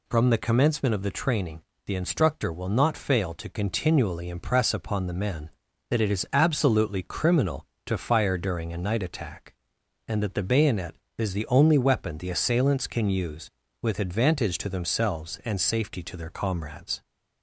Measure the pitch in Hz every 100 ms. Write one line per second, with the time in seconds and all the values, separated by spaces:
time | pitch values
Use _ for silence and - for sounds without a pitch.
0 | _ 117 123 117 - 117 147 147 127 107
1 | 98 - - 113 87 80 _ _ - 95
2 | 92 - 160 - 95 82 92 110 156 -
3 | - 127 87 82 - - 101 - 151 160
4 | 104 85 87 85 - 127 120 107 - 101
5 | 90 87 104 80 76 _ _ _ _ 117
6 | 104 101 - 139 165 151 139 107 110 95
7 | - - 165 175 95 69 - _ - 107
8 | - 113 101 92 95 87 82 85 95 113
9 | 92 - 76 76 - _ _ _ _ _
10 | - 107 104 104 92 131 151 107 85 -
11 | _ - 110 95 110 131 156 147 127 131
12 | - 78 90 85 - 120 139 139 - -
13 | 104 95 85 76 - _ _ _ 117 104
14 | 92 95 131 156 107 - 101 92 87 -
15 | 113 82 82 - 117 101 - 113 107 -
16 | - 85 85 - 98 90 76 76 - -
17 | _ _ _ _